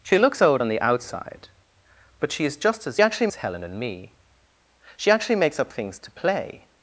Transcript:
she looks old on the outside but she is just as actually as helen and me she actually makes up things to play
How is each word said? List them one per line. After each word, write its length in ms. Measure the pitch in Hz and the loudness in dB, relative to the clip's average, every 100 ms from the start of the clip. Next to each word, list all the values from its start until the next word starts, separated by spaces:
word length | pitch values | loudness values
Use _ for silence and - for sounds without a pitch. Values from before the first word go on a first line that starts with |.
she 140 | - 190 | 2 4
looks 240 | 262 - | 4 4
old 220 | 175 135 | 4 4
on 80 | 117 | 0
the 100 | 110 | 0
outside 680 | 117 123 - - - - - _ _ _ _ _ _ _ | 2 0 -2 -12 -12 -18 -20 _ _ _ _ _ _ _
but 100 | - | -6
she 140 | - | -2
is 120 | 151 135 | -4 0
just 300 | 160 - - | -2 -2 -6
as 140 | 123 | 0
actually 260 | 220 - 214 | 0 2 -4
as 100 | - | -4
helen 280 | 107 87 | -8 -8
and 160 | 87 98 | -10 -8
me 340 | 120 92 98 _ _ _ _ _ _ _ - - | -8 -10 -16 _ _ _ _ _ _ _ -20 -2
she 140 | 202 | 2
actually 260 | 220 - 214 | 2 2 2
makes 220 | 160 - | 2 0
up 140 | 131 | -4
things 260 | - 101 - | -4 -8 -10
to 100 | - | -20
play 580 | - 175 190 92 - _ _ | -4 -2 -2 -6 -14 _ _